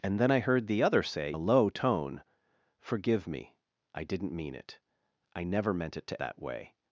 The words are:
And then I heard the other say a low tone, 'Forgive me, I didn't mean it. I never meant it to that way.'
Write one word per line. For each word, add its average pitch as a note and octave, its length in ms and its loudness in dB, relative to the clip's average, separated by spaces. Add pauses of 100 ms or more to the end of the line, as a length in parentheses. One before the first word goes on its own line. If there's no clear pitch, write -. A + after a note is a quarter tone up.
And G2+ 160 0
then B2+ 120 6
I C3+ 80 6
heard B2 280 2
the G#2+ 160 2
other D#3 200 4
say D2+ 280 -4
a D#2 60 -4
low G#2 320 6
tone, D#2 540 -2 (560)
'Forgive A2 480 -2
me, C#2 280 -8 (380)
I D#2+ 100 -8
didn't F2+ 280 -4
mean D2+ 240 -6
it. - 240 -16 (560)
I F2 80 -6
never G2+ 300 0
meant E2 220 -4
it D#2+ 120 -10
to - 140 -6
that B1 220 -8
way.' A#1+ 340 -8 (160)